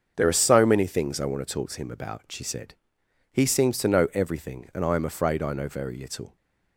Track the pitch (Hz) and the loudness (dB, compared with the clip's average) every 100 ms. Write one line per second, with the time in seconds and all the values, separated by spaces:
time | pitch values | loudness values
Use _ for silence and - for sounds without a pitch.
0 | _ - 85 85 - 117 113 104 92 90 | _ 0 2 2 6 6 8 4 2 -2
1 | 73 71 71 69 65 73 64 - 65 58 | -2 -4 -4 -4 -6 -6 -8 -8 -12 -10
2 | - - _ - 123 - - - _ _ | -12 -12 _ -12 -10 -10 -14 -20 _ _
3 | _ _ _ - 135 - 131 117 104 98 | _ _ _ 0 2 4 2 2 2 4
4 | 85 98 92 80 - 64 - - 85 85 | 4 0 -2 -4 -8 -14 -12 -4 -2 0
5 | 80 - 82 78 73 69 71 69 67 62 | -2 -2 -2 0 -4 -6 -8 -8 -8 -10
6 | 65 - - _ _ _ _ | -12 -12 -14 _ _ _ _